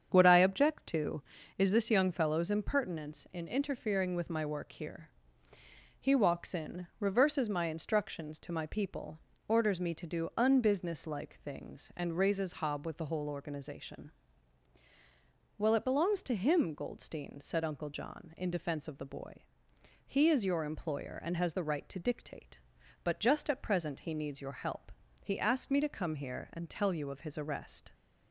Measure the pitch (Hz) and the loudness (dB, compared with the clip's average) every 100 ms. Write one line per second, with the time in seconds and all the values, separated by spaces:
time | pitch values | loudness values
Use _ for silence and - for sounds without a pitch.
0 | _ 180 180 180 190 196 294 - - 160 | _ 8 10 8 6 4 2 2 -4 -2
1 | 156 156 _ - - - 196 208 - 202 | -2 -6 _ -20 -18 0 4 4 4 4
2 | 185 - 156 156 175 208 - 285 185 160 | 4 2 2 2 2 0 2 0 0 -6
3 | 151 156 - 180 170 254 277 262 214 196 | -6 -10 -10 -8 -2 -2 -2 -2 0 0
4 | 185 175 170 160 151 147 - - 151 - | 2 0 -2 -2 -2 -4 -8 -10 -10 -10
5 | 160 _ _ _ _ - - - - _ | -18 _ _ _ _ -20 -20 -20 -20 _
6 | - 269 190 170 - 170 156 185 180 _ | 2 6 6 4 -2 -6 -6 -8 -12 _
7 | 202 196 294 294 220 196 170 160 - 214 | 0 4 4 4 0 0 0 -2 0 0
8 | - - 151 156 - 170 156 214 196 - | 0 -8 -8 -8 -4 -4 -2 -2 -4 -4
9 | - 156 - _ - 226 214 175 175 165 | -10 -14 -20 _ 0 2 2 0 -2 -2
10 | 160 170 165 - 262 269 214 196 170 165 | -4 -4 -2 2 4 6 4 2 -2 -4
11 | - 147 151 - 147 139 - - - - | -4 -6 -8 -10 -10 -10 -12 -14 -14 -4
12 | 175 165 190 196 185 - 156 147 160 156 | -2 2 2 2 -4 -2 -4 -2 -6 -6
13 | 151 160 147 143 147 143 139 143 - - | -4 -2 -2 -6 -6 -8 -8 -10 -12 -14
14 | 147 _ _ _ _ _ _ - _ - | -16 _ _ _ _ _ _ -20 _ -20
15 | - _ _ _ _ - 214 220 240 269 | -20 _ _ _ _ 0 4 4 2 2
16 | 370 403 - 214 214 349 175 147 147 - | 2 2 0 0 4 4 2 -2 -8 -8
17 | - 156 - 143 - 165 156 147 147 143 | -8 -8 -8 -10 -4 -2 -2 -4 -8 -8
18 | 135 - - - 180 170 - 156 - 139 | -10 -12 -16 -6 -4 -2 -2 -4 -4 -8
19 | 139 - - - _ _ _ _ - - | -10 -8 -10 -14 _ _ _ _ -20 -20
20 | - 277 320 285 196 170 151 156 - 143 | -2 4 4 4 2 0 0 -4 -2 -4
21 | - - - 170 175 180 156 147 - 185 | -4 -6 -2 0 0 0 -2 -2 -4 -4
22 | 247 - - - - - - _ - - | -2 -4 -8 -14 -16 -20 -20 _ -20 -6
23 | - 165 226 294 - 254 - 190 160 135 | -4 0 2 2 0 -2 0 0 0 -6
24 | - 156 151 139 135 135 160 - - - | -4 -4 -4 -6 -8 -6 -6 -6 -12 -20
25 | - - - 196 214 254 - 285 285 - | -20 -14 -6 -2 0 -2 0 0 0 -2
26 | 170 151 131 127 - - 170 - 202 170 | -4 -4 -6 -8 -8 -8 -8 0 0 0
27 | 143 139 156 151 147 131 - - - - | -4 -6 -8 -6 -4 -6 -6 -10 -12 -20
28 | _ _ _ | _ _ _